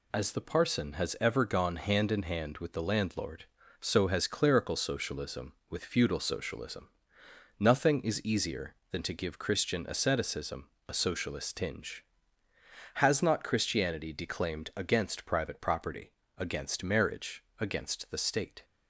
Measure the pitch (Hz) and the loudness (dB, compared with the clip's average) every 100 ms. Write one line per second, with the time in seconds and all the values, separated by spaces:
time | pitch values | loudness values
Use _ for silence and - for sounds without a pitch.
0 | _ 104 107 - - 160 170 - 73 71 | _ -2 -2 -4 0 2 2 0 -4 -2
1 | 87 - 117 131 117 95 90 85 104 101 | -2 2 2 4 2 2 2 -2 2 2
2 | 104 107 87 85 78 73 82 - 85 107 | 2 0 -2 -4 -4 -8 -8 -4 0 0
3 | 98 - - 78 - _ - _ - 110 | 0 -2 -8 -10 -18 _ -20 _ 2 4
4 | 95 92 - - 147 127 - 82 - 69 | 4 2 -2 2 4 4 2 -2 -2 -4
5 | - 69 69 - 67 _ _ 85 - 123 | -4 -6 -6 -8 -12 _ _ -10 0 4
6 | 117 85 - 53 - 55 57 - - _ | 4 4 -2 -2 -6 -8 -10 -12 -14 _
7 | _ - - - - _ 107 131 160 143 | _ -20 -20 -20 -20 _ 6 8 4 2
8 | 113 101 107 107 90 64 65 _ _ 90 | 0 -2 0 0 0 -4 -8 _ _ -6
9 | 82 85 90 - - 101 - 87 80 - | -4 -4 -6 -4 0 0 0 -2 -4 0
10 | 139 131 110 78 73 67 - _ - - | 2 2 0 -4 -6 -10 -14 _ -4 0
11 | - 85 - 71 - - 85 73 - - | 0 0 -6 -6 -8 -4 -6 -6 -12 -14
12 | _ _ _ _ _ _ - - - - | _ _ _ _ _ _ -20 -20 -12 2
13 | 139 143 170 151 - 113 - 113 90 80 | 4 6 4 2 0 0 2 2 0 -2
14 | 80 76 85 - 87 78 87 - 90 117 | -8 -8 -8 -2 -2 -2 -8 -8 0 2
15 | 98 - - 85 78 - - 85 85 73 | 2 -6 -2 -2 0 -4 -2 0 -2 -8
16 | - _ _ - 90 80 - - 92 107 | -14 _ _ -6 -4 -4 -4 -4 0 2
17 | 98 - - - _ - 104 71 64 - | 2 -2 -10 -12 _ -8 -4 -4 -4 -8
18 | - 90 - 110 90 - _ _ | -6 -4 -2 -2 -6 -12 _ _